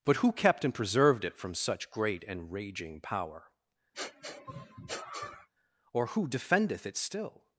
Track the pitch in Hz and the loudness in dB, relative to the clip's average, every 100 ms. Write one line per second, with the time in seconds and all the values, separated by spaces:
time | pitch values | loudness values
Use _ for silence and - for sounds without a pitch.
0 | - 143 247 - 202 - 135 - 104 113 | 4 6 4 6 4 6 0 0 0 6
1 | 147 120 90 - 95 87 - 95 - 113 | 6 6 -2 -6 -8 -4 -2 -4 -6 -2
2 | 107 92 104 92 82 95 101 92 82 78 | 0 -2 -6 -8 -6 -8 -6 -8 -10 -10
3 | - 101 82 80 - _ _ _ _ - | -6 -4 -4 -10 -18 _ _ _ _ -12
4 | - - - - - - - - - - | -12 -12 -16 -14 -14 -16 -16 -18 -10 -10
5 | 1077 - 1077 - - _ _ _ _ 120 | -8 -10 -10 -12 -20 _ _ _ _ 0
6 | 120 220 160 120 - 185 214 92 101 - | 0 0 0 -4 2 2 2 -2 -6 -6
7 | - 202 208 - _ | -6 -6 -8 -10 _